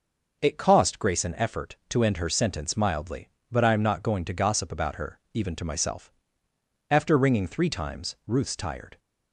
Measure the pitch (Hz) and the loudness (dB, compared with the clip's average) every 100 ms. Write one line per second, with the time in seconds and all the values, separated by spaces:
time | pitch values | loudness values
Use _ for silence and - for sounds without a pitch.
0 | _ _ _ _ 147 - - 196 - - | _ _ _ _ -2 0 6 6 6 0
1 | 107 87 87 78 113 80 69 - _ 123 | -2 0 -4 -2 -4 -4 -10 -16 _ 2
2 | 110 87 85 - 113 82 73 - 104 76 | 2 0 -2 0 -2 -2 -6 0 0 0
3 | 76 71 - _ _ 120 117 107 107 95 | -6 -12 -12 _ _ 2 4 4 2 0
4 | 117 101 87 90 101 107 82 80 78 - | -2 -2 -4 0 0 0 -6 -4 -4 -4
5 | 78 - _ 113 92 82 82 73 - - | -10 -10 _ -6 -4 -4 -6 -4 -4 -6
6 | - _ _ _ _ _ _ _ _ 147 | -14 _ _ _ _ _ _ _ _ 2
7 | - 147 135 113 92 - 175 - 73 67 | 4 4 4 2 0 -2 -2 -2 -6 -8
8 | 82 - - 127 104 - 82 65 - - | -12 -12 -4 -2 -2 -6 -8 -8 -14 -20
9 | _ _ _ | _ _ _